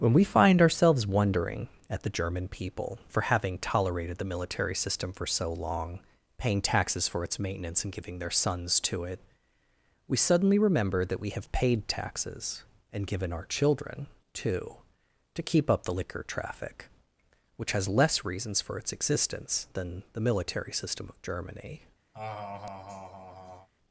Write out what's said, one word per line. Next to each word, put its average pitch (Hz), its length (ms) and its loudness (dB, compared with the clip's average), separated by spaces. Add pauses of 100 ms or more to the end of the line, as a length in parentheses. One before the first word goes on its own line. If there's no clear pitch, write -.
When 117 120 6
we 170 100 8
find 196 400 8
ourselves 160 420 6
wondering 101 640 2 (180)
at 104 140 -6
the - 80 -2
German 90 380 -2
people - 500 -8 (100)
for - 140 0
having 98 380 0
tolerated 87 580 0
the 95 80 -4
military 90 480 -4
system - 400 -4
for 87 140 -6
so 82 260 -2
long, 85 460 -4 (400)
paying 101 200 2
taxes 95 480 0
for - 160 -2
its - 140 -4
maintenance 95 460 -4
and 98 100 -6
giving 90 240 -10
their 87 140 -6
sons 87 480 0
to - 240 -2
it, 92 160 -6 (880)
we - 100 0
suddenly 190 400 4
remember 107 480 4
that 92 140 -4
we 104 100 -4
have - 220 -6
paid 123 360 2
taxes - 760 -6 (280)
and 101 140 -2
given 92 260 -2
our 82 140 -6
children, - 640 0 (260)
too, - 440 -4 (580)
to 165 80 -6
keep - 260 4
up 104 140 4
the 92 100 -4
liquor 90 340 -4
traffic, - 600 -8 (720)
which - 160 -4
has 98 160 0
less 127 340 4
reasons 98 380 -4
for - 160 -8
its - 160 -6
existence - 800 -2
than 90 300 -6 (100)
the 113 80 -6
military 107 500 -2
system - 380 -6
of - 120 -20
Germany. 85 680 -10 (2000)